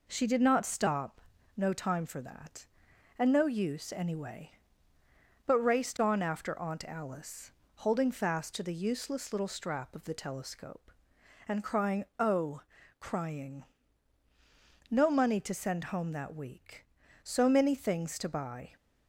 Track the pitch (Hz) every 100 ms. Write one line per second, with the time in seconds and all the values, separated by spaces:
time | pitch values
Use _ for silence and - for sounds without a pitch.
0 | _ - 240 247 262 262 - - 180 143
1 | 131 - - _ _ - 196 190 190 175
2 | 160 147 123 - 156 - - _ _ _
3 | _ - 247 285 311 226 180 147 - -
4 | 175 160 147 - 156 _ _ _ _ _
5 | _ _ _ _ - 247 233 247 247 -
6 | 214 208 170 160 - - 170 160 - 165
7 | 143 131 - - - _ _ - 214 226
8 | 262 - 185 160 - - 180 165 202 240
9 | - 277 - 208 196 - 180 147 127 -
10 | - 160 147 135 - - - - _ _
11 | _ _ _ - - 208 202 214 202 196
12 | - - 226 185 160 147 _ - - _
13 | - 190 165 151 139 139 - _ _ _
14 | _ _ _ _ _ _ _ _ _ 233
15 | 311 277 247 214 - 190 202 175 156 185
16 | 170 156 139 156 135 - - - _ _
17 | _ - - - 254 269 277 269 - 170
18 | 165 - 175 151 131 120 - _ _ _